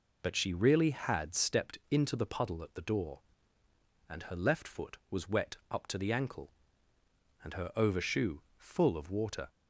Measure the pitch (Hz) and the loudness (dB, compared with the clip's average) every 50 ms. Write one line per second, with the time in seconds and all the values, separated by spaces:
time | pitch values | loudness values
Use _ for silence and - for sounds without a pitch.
0 | _ _ _ _ - 90 - - - 98 87 85 104 131 147 160 165 156 131 - | _ _ _ _ -6 -4 -2 0 0 0 2 4 6 6 8 8 6 2 2 0
1 | - - 107 80 76 78 - - - - - 117 - - - - _ _ 143 147 | -2 0 0 0 -2 -4 -2 -2 0 2 2 0 0 0 -12 -16 _ _ 2 2
2 | 147 - - 113 107 - - - 127 95 87 82 82 - _ - 82 - 107 104 | 2 2 0 -4 -4 -4 -2 -4 -2 -2 -2 -8 -8 -10 _ -10 -2 0 0 0
3 | 87 76 69 - _ _ _ _ _ _ _ _ _ _ _ _ _ _ _ _ | 0 -4 -8 -14 _ _ _ _ _ _ _ _ _ _ _ _ _ _ _ _
4 | _ _ 80 80 - - 92 87 90 127 160 - - - - - 80 - - - | _ _ -12 -12 -8 -8 -6 0 2 2 2 0 -4 -12 -10 -10 -10 -10 -12 -20
5 | _ _ - 95 87 92 101 104 - - - - _ _ - - - - - 95 | _ _ -6 -6 -2 0 0 0 0 0 -10 -18 _ _ -6 -6 -4 -4 -4 -2
6 | 98 101 113 127 139 127 - 78 69 - _ _ _ _ _ _ _ _ _ _ | -2 0 0 -2 -2 -4 -6 -12 -14 -16 _ _ _ _ _ _ _ _ _ _
7 | _ _ _ _ _ _ _ _ - 80 - 92 87 - - 113 110 107 92 90 | _ _ _ _ _ _ _ _ -14 -10 -6 -6 -6 -4 2 4 4 4 4 2
8 | - - - 139 127 95 71 73 _ _ _ _ - - - - 175 135 87 78 | -2 0 0 0 0 0 -2 -4 _ _ _ _ -20 -8 0 2 4 4 4 0
9 | 76 85 95 104 110 104 - - 69 - _ _ _ | -6 -4 -4 -2 -2 -2 -4 -8 -10 -10 _ _ _